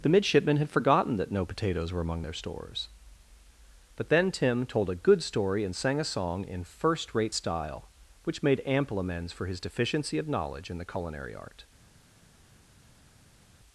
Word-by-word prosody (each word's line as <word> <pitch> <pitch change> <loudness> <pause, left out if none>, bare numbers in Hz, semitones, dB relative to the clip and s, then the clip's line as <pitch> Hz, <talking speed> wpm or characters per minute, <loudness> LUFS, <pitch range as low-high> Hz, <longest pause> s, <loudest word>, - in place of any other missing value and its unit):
The 140 - +3
midshipmen 155 -6 +6
had 150 0 0
forgotten - - +5
that - - -3
no 95 -2 0
potatoes 90 -4 -3
were 90 - -2
among 85 0 -4
their 80 -1 -7
stores; 80 - -7 1.1
but - - -5
then 175 +5 +5
Tim 125 -6 +1
told 110 -6 0
a 95 - -2
good 185 - +6
story 100 -5 0
and 90 -2 -5
sang 135 +8 +1
a 155 - -1
song 90 -6 -3
in 90 -1 -8
first 160 - -1
rate 110 -1 0
style, 80 -7 -4 0.3
which 165 -1 -5
made 140 -3 +4
ample 135 -6 +1
amends 85 -2 -5
for 95 - -7
his 95 -1 -6
deficiency 145 +9 -1
of 150 - -4
knowledge 140 -9 -4
in 90 - -8
the 85 - -9
culinary 80 -9 -8
art. - - -16
105 Hz, 170 wpm, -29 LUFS, 90-145 Hz, 1.1 s, midshipmen